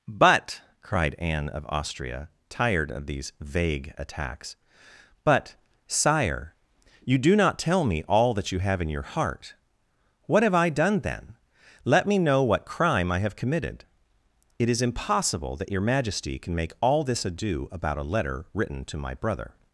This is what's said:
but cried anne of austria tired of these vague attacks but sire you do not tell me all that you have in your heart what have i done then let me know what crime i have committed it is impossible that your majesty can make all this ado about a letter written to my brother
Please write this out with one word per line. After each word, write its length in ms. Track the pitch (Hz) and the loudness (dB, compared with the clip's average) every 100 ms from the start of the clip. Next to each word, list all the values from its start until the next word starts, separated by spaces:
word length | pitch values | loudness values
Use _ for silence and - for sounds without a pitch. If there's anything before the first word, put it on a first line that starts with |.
| - | -16
but 540 | 104 175 139 - - _ _ | 6 6 6 0 -16 _ _
cried 340 | - 95 76 - | -2 0 0 0
anne 300 | 85 78 73 | -2 -2 -4
of 160 | 73 - | -6 -4
austria 600 | 76 71 - 64 62 76 _ _ | -6 -4 -8 -8 -8 -12 _ _
tired 400 | - 120 87 73 | -2 0 0 -2
of 160 | 62 | -6
these 280 | 71 69 - _ | -8 -8 -10 _
vague 540 | 73 85 85 73 65 - | -4 0 0 -2 -6 -12
attacks 560 | 78 - 67 - - - _ _ - - _ _ | -12 -8 -10 -10 -16 -18 _ _ -20 -20 _ _
but 340 | - 131 - - _ _ | 2 2 0 -20 _ _
sire 720 | _ - 151 156 107 62 73 _ _ _ _ _ | _ 0 2 2 0 -4 -10 _ _ _ _ _
you 140 | - 131 | 0 4
do 160 | 139 | 6
not 240 | 208 180 - | 6 4 2
tell 260 | 160 185 | 0 2
me 180 | 139 80 - | 2 0 2
all 260 | 104 123 | 2 4
that 180 | 104 - | 0 -2
you 80 | 92 | -2
have 220 | 101 95 | 0 0
in 80 | 80 | -2
your 140 | 73 | -4
heart 520 | 69 165 120 - - - _ _ _ _ _ _ | -6 -4 -4 -6 -16 -20 _ _ _ _ _ _
what 200 | - 180 | 0 2
have 120 | 220 | 4
i 140 | 180 170 | 2 2
done 320 | 143 175 208 | 2 2 2
then 360 | 95 55 - - _ _ - - | -2 -8 -14 -20 _ _ -20 -8
let 220 | - 160 196 | 2 4 4
me 120 | 202 | 2
know 260 | 160 135 | 4 4
what 220 | 131 92 - | 4 2 0
crime 460 | - 170 117 87 | 0 2 2 2
i 80 | 90 | 0
have 160 | 104 - | -2 -2
committed 480 | 117 165 73 - - _ _ _ _ _ _ _ | -2 -2 -4 -10 -20 _ _ _ _ _ _ _
it 120 | 117 | 0
is 120 | 120 | 2
impossible 760 | 123 120 - 208 - 92 67 69 | 0 -2 -2 0 0 -2 -6 -6
that 140 | 92 | -4
your 100 | 95 | 0
majesty 560 | 104 135 113 - 76 67 | 2 2 0 -4 -6 -6
can 180 | - 85 | -4 -2
make 180 | 82 - | -2 0
all 220 | 120 147 | 2 2
this 220 | 143 156 - | 0 -2 -4
ado 420 | 85 110 78 - | -4 -4 -4 -4
about 260 | 90 80 73 | -4 -4 -2
a 120 | 71 | -2
letter 360 | 107 73 65 80 | -2 -2 -6 -6
written 320 | 98 104 69 65 | -4 -4 -4 -8
to 120 | 80 | -8
my 160 | 67 | -8
brother 400 | 67 113 78 55 - _ | -6 -4 -4 -8 -16 _